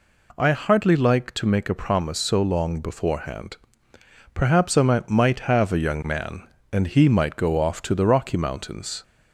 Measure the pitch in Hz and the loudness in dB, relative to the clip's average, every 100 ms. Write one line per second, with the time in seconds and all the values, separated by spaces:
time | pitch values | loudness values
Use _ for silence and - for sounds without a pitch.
0 | _ _ _ - 139 143 - 208 196 160 | _ _ _ -2 0 0 2 2 4 2
1 | 123 123 127 - 107 101 - 90 - 98 | 4 2 -2 -4 0 0 -2 -6 -2 -2
2 | 80 - - 101 101 87 82 82 78 - | -2 -6 -2 0 2 0 -2 -4 -8 -4
3 | 85 73 - 55 - - _ _ _ - | -4 -4 -8 -12 -14 -18 _ _ _ -20
4 | _ - - - 127 175 180 151 131 120 | _ -20 -12 -2 2 2 4 2 4 2
5 | - 107 123 127 - 123 98 87 78 76 | 2 2 2 0 0 0 2 0 -2 -4
6 | 76 78 78 85 - _ _ 98 90 139 | -4 -6 -6 -12 -18 _ _ -2 2 4
7 | 151 104 76 - 85 80 80 - - 95 | 6 4 2 0 0 0 0 -4 -4 0
8 | 98 131 - 90 76 65 - 53 - - | 2 2 0 -4 -4 -8 -12 -12 -12 -14
9 | _ _ _ | _ _ _